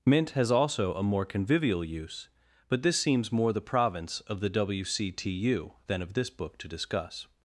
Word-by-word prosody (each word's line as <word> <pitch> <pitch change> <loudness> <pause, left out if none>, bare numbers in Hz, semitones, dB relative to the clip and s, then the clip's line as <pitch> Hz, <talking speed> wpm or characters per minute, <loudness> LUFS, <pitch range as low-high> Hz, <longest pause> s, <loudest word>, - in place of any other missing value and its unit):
Mint 155 +4 +6
has 125 -4 +2
also 120 -7 +3
a 95 - -4
more 100 -1 +1
convivial 100 - +2
use, 80 0 -9 0.4
but 130 -1 +1
this 170 +2 +4
seems 125 -6 +2
more 115 -1 +3
the 110 -1 -2
province 105 -10 0
of 105 -2 -7
the 100 +1 0
W. 100 -1 -1
C. 95 +1 -1
T. 95 - -5
U. 110 +7 -1
than 95 -2 -1
of 90 +2 -9
this 125 +2 0
book - - -10
to - - -11
discuss. - - -5
105 Hz, 200 wpm, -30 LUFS, 95-125 Hz, 0.4 s, Mint